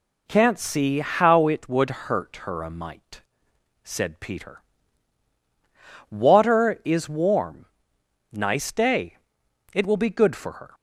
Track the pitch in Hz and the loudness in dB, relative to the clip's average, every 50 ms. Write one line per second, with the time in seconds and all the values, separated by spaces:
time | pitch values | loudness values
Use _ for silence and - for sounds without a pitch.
0 | _ _ _ _ _ - - 208 226 240 202 - - - - 156 139 139 139 143 | _ _ _ _ _ 2 4 4 4 4 2 -2 -8 -4 -2 -2 0 0 -2 -4
1 | 147 - - - 185 165 165 170 156 156 156 - - - 123 131 135 131 127 - | -4 -6 0 4 6 6 6 6 6 2 0 -4 -6 -2 0 0 0 0 -2 -12
2 | - - 123 98 82 _ - - - - 90 82 82 80 82 85 85 82 80 - | -4 -2 -2 -2 -2 _ -16 -14 -10 -8 -6 -6 -8 -8 -10 -10 -10 -12 -12 -16
3 | _ _ - - _ _ _ _ _ _ _ _ _ _ _ _ _ - - - | _ _ -20 -20 _ _ _ _ _ _ _ _ _ _ _ _ _ -14 -6 -6
4 | 101 87 76 _ - - 98 85 - 73 73 - _ _ _ _ _ _ _ _ | -6 -6 -6 _ -12 -10 -10 -10 -10 -16 -20 -20 _ _ _ _ _ _ _ _
5 | _ _ _ _ _ _ _ _ _ _ _ _ _ _ _ _ - - - - | _ _ _ _ _ _ _ _ _ _ _ _ _ _ _ _ -20 -20 -20 -20
6 | - _ 107 104 110 139 180 208 214 233 233 220 233 226 190 - _ 147 160 165 | -20 _ -6 2 6 6 8 8 6 4 2 2 2 0 -2 -4 _ -2 -2 -2
7 | - - 151 151 165 196 208 165 90 82 73 - 92 _ _ _ _ _ _ _ | -2 -6 -6 -2 0 0 0 0 -2 -6 -12 -20 -20 _ _ _ _ _ _ _
8 | _ _ _ _ _ _ - 104 104 101 107 139 - - - - 220 254 254 - | _ _ _ _ _ _ -8 -4 -2 -2 -2 -4 -4 -6 -2 -2 0 0 0 -2
9 | 90 85 _ _ _ _ _ _ _ _ _ _ _ _ _ - 202 185 214 180 | -4 -8 _ _ _ _ _ _ _ _ _ _ _ _ _ -4 0 0 -2 0
10 | 220 220 - - 220 185 - - - 87 78 - - - - _ | -2 -4 2 2 2 2 2 -4 -10 -12 -12 -12 -20 -20 -20 _